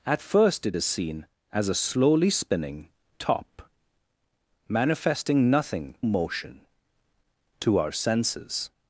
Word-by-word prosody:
At 150 +3 0
first 205 - +3
it 100 -5 -2
is 85 - -1
seen 80 -4 -3 0.2
as 105 -1 -1
a 95 - -1
slowly 155 +8 +4
spinning 75 - -2 0.3
Top, - - -4 1.0
manifesting 140 - +2
nothing 95 - -1
motion, 100 -8 -3 1.0
to - - +3
our - - -1
senses. 115 0 -1
115 Hz, 110 wpm, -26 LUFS, -, 1.0 s, slowly